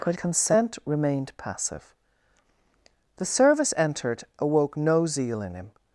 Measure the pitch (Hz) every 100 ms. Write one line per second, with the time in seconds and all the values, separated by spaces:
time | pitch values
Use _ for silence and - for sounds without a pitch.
0 | - 175 175 170 - 214 233 - - 147
1 | 147 139 135 - - 90 - 73 - _
2 | _ _ _ _ _ _ _ _ _ _
3 | _ - 185 - 269 302 285 - 156 143
4 | 123 117 - _ 147 151 143 151 156 165
5 | 165 139 123 110 98 90 95 _ _